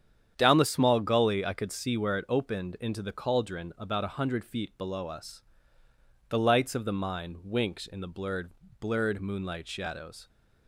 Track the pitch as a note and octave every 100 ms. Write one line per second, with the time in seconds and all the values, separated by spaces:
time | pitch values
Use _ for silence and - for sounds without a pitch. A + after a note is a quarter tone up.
0 | _ _ _ - B2 D3+ D3 - B2+ A#2
1 | G#2 A#2 A2+ G2+ F#2 G2 G2+ - B2+ A#2
2 | G#2 G2 - C3 C3 G2+ F#2 - A#2 A2
3 | G2+ - B2 B2+ G#2 F2 E2+ - G2+ G#2
4 | G2+ - C3+ B2 - A#2 G#2+ - F#2+ F#2+
5 | E2+ D#2 - - _ _ _ _ - _
6 | _ _ _ A2+ A2+ B2 C3 B2 G#2+ G2
7 | F#2+ F2+ E2+ E2+ F#2+ A#2 A2 E2 - G2
8 | F2+ F2 F#2+ F#2 F2 - - - G#2+ A2+
9 | A2 G2 G2 G2+ F#2 E2+ E2 - E2+ D#2+
10 | D#2+ - - _ _ _